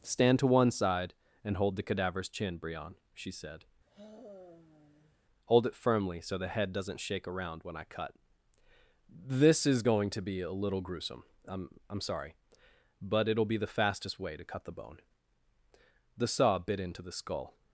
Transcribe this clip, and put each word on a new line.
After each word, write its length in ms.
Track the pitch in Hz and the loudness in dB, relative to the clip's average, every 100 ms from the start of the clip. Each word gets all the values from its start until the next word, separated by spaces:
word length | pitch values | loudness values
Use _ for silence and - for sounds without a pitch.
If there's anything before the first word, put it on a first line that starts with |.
"Stand 360 | - - 123 131 | -6 4 6 6
to 80 | 135 | 6
one 240 | 127 123 | 6 6
side 420 | - 98 90 92 _ _ _ | 4 0 2 -2 _ _ _
and 140 | 107 95 | -4 2
hold 180 | 101 | 2
the 80 | 98 | 2
cadaver's 460 | - 101 92 90 92 | -2 0 0 -2 -6
chin, 280 | - 101 85 | -4 -4 -4
Brion," 380 | 82 80 78 98 _ | -6 -6 -10 -14 _
she 160 | - 95 | -12 -10
said. 360 | - 76 78 - _ _ - 214 214 233 196 180 170 160 151 147 _ _ _ _ _ | -10 -12 -14 -18 _ _ -20 -20 -18 -18 -18 -20 -20 -20 -20 -20 _ _ _ _ _
"Hold 200 | - 117 | 6 6
it 120 | 113 - | 6 -2
firmly 440 | 123 110 95 85 | 2 2 2 -4
so 160 | - 95 | -6 -4
the 120 | 90 | -2
head 240 | 113 98 | -2 -2
doesn't 280 | 98 95 - | -2 -6 -8
shake 280 | - 95 - | -6 -6 -4
around 340 | 92 90 82 | -6 -6 -8
when 140 | 87 80 | -10 -12
I 80 | |
cut. 320 | 80 - 78 - _ _ _ _ _ - _ _ _ | -10 -10 -10 -12 _ _ _ _ _ -20 _ _ _
This 560 | 117 131 131 151 156 | -18 -4 6 6 6
is 180 | 147 127 | 4 4
going 280 | 113 107 104 | 4 4 2
to 120 | 113 | -2
be 180 | 95 95 | -4 -4
a 100 | 87 | -4
little 300 | 95 101 95 | -2 0 -2
gruesome. 420 | 92 85 - 62 - _ - | -4 -8 -8 -12 -16 _ -10
I'm 320 | 95 90 - _ | -8 -8 -14 _
I'm 140 | 101 | -8
sorry. 340 | - 85 71 - _ _ _ _ _ _ | -4 -6 -8 -16 _ _ _ _ _ _
But 300 | 101 107 110 | -2 0 2
it'll 160 | 110 | 2
be 120 | 107 110 | 0 0
the 100 | 104 | -2
fastest 520 | - 104 98 - - | 0 0 0 -10 -8
way 180 | 92 78 | -8 -8
to 80 | |
cut 200 | - 85 | -10 -10
the 60 | - | -10
bone." 300 | - 57 71 _ _ _ _ _ _ _ _ _ _ _ - | -14 -14 -18 _ _ _ _ _ _ _ _ _ _ _ -4
The 100 | 117 | -2
saw 300 | - 123 95 | 4 4 2
bit 220 | 87 101 | -2 -4
into 240 | 90 87 | -4 -8
the 100 | 90 | -10
skull. 420 | - - 80 65 _ _ | -12 -6 -8 -8 _ _